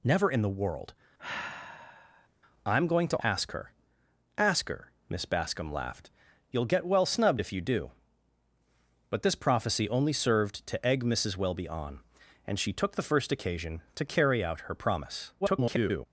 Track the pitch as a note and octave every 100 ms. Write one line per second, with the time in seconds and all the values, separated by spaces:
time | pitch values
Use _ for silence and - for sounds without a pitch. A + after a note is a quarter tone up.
0 | A#2 F3+ G3 B2 G#2 G2 G2 C#2+ G1+ -
1 | _ _ - - - - - - - -
2 | - - _ _ _ _ G2+ A2+ E3 E3+
3 | F3 - A2+ F#2+ - - - _ _ _
4 | _ _ _ - G#3 F3 - - - _
5 | _ F2 - F2 D#2+ - D#2+ D2 B1 -
6 | - _ _ _ _ B2 A#2 F3+ F3+ F#3+
7 | F#3 - A3 C3+ - F#2+ F2 A#2 C2 -
8 | _ _ _ _ _ _ _ _ _ _
9 | _ A2 G2 - - A#2+ A2 - G#2 B2
10 | D3 C#3+ B2+ A2 G#2 - - - B2 C3+
11 | A#2+ A#2 A2 F#2 F#2+ F2+ E2 D#2+ D2 C#2
12 | _ _ - _ - G2+ - - G3+ -
13 | C3+ D3+ - - - E2+ E2 E2 - -
14 | D3 - C#3+ B2 E2+ E2 - - A2+ F2
15 | C2+ - - _ F#3+ F#3+ A#2+ A#2+ G#2 E2+
16 | -